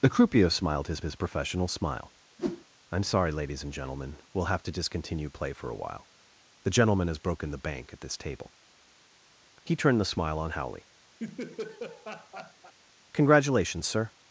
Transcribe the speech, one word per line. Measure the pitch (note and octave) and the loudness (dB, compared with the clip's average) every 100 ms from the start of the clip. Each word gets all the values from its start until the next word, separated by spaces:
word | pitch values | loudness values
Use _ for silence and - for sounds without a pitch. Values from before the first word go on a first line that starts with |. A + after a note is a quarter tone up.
The | C3+ | 6
croupier | - A#3+ B2 F2+ | 6 6 8 6
smiled | - E2+ D2 C#2+ | 4 0 0 -2
his | D#2+ | -4
his | D#2+ | -4
professional | - - D#2+ C#2 F2+ F2+ | -4 -4 -4 -2 -2 -2
smile. | - D#2+ B1+ - _ _ - - - - _ _ | -2 -4 -4 -10 _ _ -6 -6 -6 -16 _ _
"I'm | F2+ | -4
sorry, | G2+ G#2 E2+ | 2 2 2
ladies | D2+ C#2+ C#2+ | 0 -4 -6
and | C#2+ | -8
gentlemen; | C#2+ C2 C2+ C2+ C#2+ - | -8 -8 -8 -8 -12 -6
we'll | G2 F2 | -2 0
have | F#2 | -2
to | - F2+ | -2 -6
discontinue | - F2+ - D#2+ D2 | -4 -6 -4 -6 -6
play | - C#2 | -6 -8
for | C#2 - | -6 -10
a | - | -8
while. | G1+ G1+ - _ _ _ _ _ | -8 -12 -16 _ _ _ _ _
The | G2 | 0
gentleman | A#2 A2 G2 F2 | 4 4 4 2
has | D#2+ | -2
broken | F2 E2+ D#2 | -4 -4 -6
the | C#2+ D#2 | -6 -6
bank | C2+ - | -8 -12
at | - | -16
this | - - | -12 -10
table." | D#2 C2 - _ _ _ _ _ _ _ _ _ _ _ | -8 -10 -14 _ _ _ _ _ _ _ _ _ _ _
He | - | -4
turned | E3 D3+ A#2+ | 2 4 4
the | G2+ | 2
smile | - D#2+ D#2 | 0 -2 -2
on | D#2+ | -4
Howley. | D#2+ B1+ G1+ - _ _ _ A3+ - F3 - G#3 - G3 - G#3+ F#3+ - F#3+ - _ - _ _ _ _ | -4 -6 -10 -18 _ _ _ -12 -10 -12 -10 -12 -12 -14 -14 -16 -16 -16 -18 -18 _ -20 _ _ _ _
"Congratulations, | - C#3+ D3+ C#3 B2 F2 E2 - | 2 6 6 6 2 2 -4 -2
sir." | A2 A2 _ _ | -2 -2 _ _